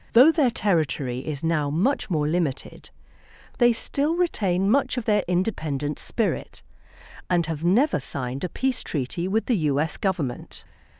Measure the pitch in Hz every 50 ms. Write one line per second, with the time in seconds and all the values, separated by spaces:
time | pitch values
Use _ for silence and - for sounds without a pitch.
0 | _ - - 226 269 330 311 - 277 240 - - - 214 185 165 156 - - -
1 | 139 127 123 127 143 156 147 139 160 160 165 156 147 143 147 160 190 254 - -
2 | - - 180 151 147 151 160 180 170 139 127 - - - - - - - - -
3 | - - - - - - - - - - - - 240 240 226 - - - - 277
4 | 277 311 330 349 359 339 - - 214 185 175 180 196 196 220 277 - - - 247
5 | 220 - 208 208 - - 180 175 185 185 - - 160 156 139 135 147 143 151 -
6 | - - - - 220 185 135 123 - - - - - - - - - - - -
7 | - - - - - _ 180 175 170 165 160 147 160 175 185 226 294 302 - 143
8 | - - - 147 127 123 127 139 - 175 - - - 269 254 - - - - 147
9 | 127 - - 175 170 190 190 220 220 - 240 180 151 147 135 139 156 160 - -
10 | - 190 190 - 151 123 120 - 160 - - - - - - - - - -